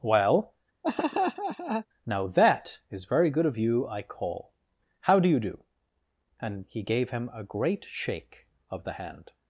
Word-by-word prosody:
Well, - - +4 1.5
now 100 -1 -1
that 90 - +5
is 95 -1 -9
very 170 - +4
good 160 +3 +2
of 135 -8 0
you 115 +3 +2
I 105 - -6
call. - - -7 0.5
How 190 +2 +7
do 180 -1 +5
you 150 -6 +5
do?" 105 -5 -6 0.8
and 100 -4 -6
he 110 - -7
gave 115 +5 0
him 120 0 -4
a 110 - -9
great 165 - -2
shake - - -7 0.2
of - - -8
the - - -5
hand. - - -12
115 Hz, 150 wpm, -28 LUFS, 100-150 Hz, 1.5 s, How